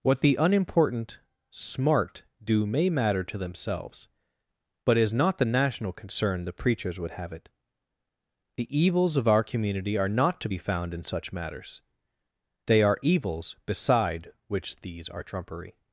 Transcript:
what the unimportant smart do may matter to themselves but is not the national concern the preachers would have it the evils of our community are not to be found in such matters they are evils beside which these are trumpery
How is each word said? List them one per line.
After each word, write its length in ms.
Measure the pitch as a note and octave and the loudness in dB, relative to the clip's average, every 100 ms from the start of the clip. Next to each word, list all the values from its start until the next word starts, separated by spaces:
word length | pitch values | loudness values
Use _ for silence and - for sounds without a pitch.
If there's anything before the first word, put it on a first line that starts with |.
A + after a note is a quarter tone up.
what 180 | C3 C3+ | 2 4
the 140 | D3 C3+ | 4 4
unimportant 800 | E3 G3 F3+ - C#3 A#2 A2+ - _ _ _ | 4 2 2 2 2 0 -8 -14 _ _ _
smart 720 | - - - C#3 C#3 F2 - _ _ | -16 -10 -2 2 2 0 -8 _ _
do 220 | G#2+ G#2+ | 0 2
may 240 | G#2 B2 F3+ | 2 0 0
matter 340 | D#3 A2 G2 | 2 2 0
to 140 | F2+ G2 | -2 -6
themselves 720 | F2+ - - F2 - - - _ _ _ _ _ _ _ | -6 -6 -6 -6 -6 -16 -20 _ _ _ _ _ _ _
but 140 | - A#2 | 2 4
is 160 | A2 | 4
not 240 | A2+ F3 - | 2 2 2
the 80 | |
national 480 | A#2 B2 C#3 - G#2 | 0 2 0 -2 -8
concern 480 | - G2+ - G#2 F2+ | -8 -8 -2 0 0
the 120 | F2 | -6
preachers 460 | - B2 A#2 F#2 F2+ | -2 0 0 -2 -4
would 120 | E2+ | -8
have 200 | - F2 | -8 -10
it 180 | E2 _ _ _ _ _ _ _ _ _ _ _ - | -12 _ _ _ _ _ _ _ _ _ _ _ -10
the 220 | A#2 C#3+ | -4 2
evils 360 | F3+ F3 F3+ | 2 4 2
of 120 | D3 A2+ | 2 4
our 160 | G#2+ | 4
community 560 | G#2+ A#2+ G#2 G2 G2 G#2 | 2 -2 -2 -2 -2 0
are 100 | G2 | 0
not 320 | A2 D3+ - | 2 0 0
to 80 | G#2+ | -6
be 100 | A2 | -4
found 380 | - F2+ F2 | -2 -2 -2
in 80 | E2+ | -6
such 300 | - E2+ - | -6 -6 -6
matters 500 | F2 E2 D2 - - _ _ _ _ _ _ _ _ - | -8 -8 -10 -14 -20 _ _ _ _ _ _ _ _ 2
they 160 | A2 | 4
are 160 | G#2 G2+ | 6 2
evils 560 | C#3+ F3 G2+ D#2+ - - | 2 0 0 -6 -8 -14
beside 680 | - G2 - A#2+ F#2 E2+ E2+ _ _ | -6 -4 2 2 2 -4 -10 _ _
which 300 | G2 - - | -4 -4 -12
these 260 | G2 E2+ E2+ | -12 -12 -10
are 160 | F2 | -12
trumpery 540 | - F#2+ F2 E2+ F2+ _ _ | -8 -8 -8 -12 -14 _ _